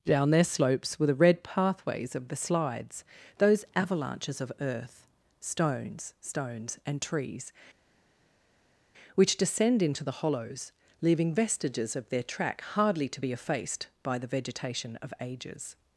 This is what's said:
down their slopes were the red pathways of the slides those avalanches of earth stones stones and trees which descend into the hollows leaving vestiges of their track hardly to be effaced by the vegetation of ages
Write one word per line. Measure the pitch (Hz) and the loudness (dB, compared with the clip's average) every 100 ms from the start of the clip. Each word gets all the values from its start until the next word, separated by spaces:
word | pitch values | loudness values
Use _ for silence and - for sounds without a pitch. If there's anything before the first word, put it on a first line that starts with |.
down | - 143 143 | 4 4 6
their | 160 | 6
slopes | 175 - 135 131 - - | 4 4 4 4 -2 0
were | |
the | 151 | 2
red | 135 175 175 | 6 6 6
pathways | - - 190 180 - - 123 | 0 0 0 0 -4 -4 -6
of | 135 127 | -6 -8
the | |
slides | 143 - 170 147 117 113 - - - - - | -8 0 0 0 -4 -10 -16 -18 -20 -20 4
those | 202 208 - | 6 6 2
avalanches | 180 185 175 131 - - 139 | -2 0 -2 -2 -4 -6 -6
of | 127 - | -6 -4
earth | 139 117 123 - _ _ _ _ | -2 -4 -8 -18 _ _ _ _
stones | - - 156 123 117 - - _ | -8 2 2 2 -4 -10 -14 _
stones | - 156 131 117 117 - - | -6 -4 -4 -6 -8 -8 -6
and | 143 | -4
trees | - 160 131 - - _ - _ _ _ _ _ _ _ _ _ _ _ _ - - | -2 -4 -4 -8 -14 _ -20 _ _ _ _ _ _ _ _ _ _ _ _ -20 -4
which | - 190 - | 4 4 4
descend | 185 - 220 247 | 0 2 4 4
into | 165 135 | 2 0
the | 139 - | -6 -2
hollows | 160 135 113 131 - _ _ _ | -2 -2 -4 -10 -14 _ _ _
leaving | 165 165 165 | 2 4 2
vestiges | 160 226 - 143 120 113 135 | 2 0 0 -2 -2 -4 -6
of | - | -4
their | 127 | -4
track | - - 156 - | -4 -4 -4 -4
hardly | - 208 214 170 135 | -4 2 2 2 -2
to | - | -4
be | 131 | -4
effaced | 123 - 139 95 - - _ | -4 -2 -4 -4 -10 -10 _
by | 135 123 | -4 -4
the | 123 | -2
vegetation | 135 123 - 131 120 120 113 | -4 -4 -6 -6 -6 -8 -12
of | 127 - | -12 -10
ages | 127 127 - - - - _ | -10 -10 -12 -14 -16 -18 _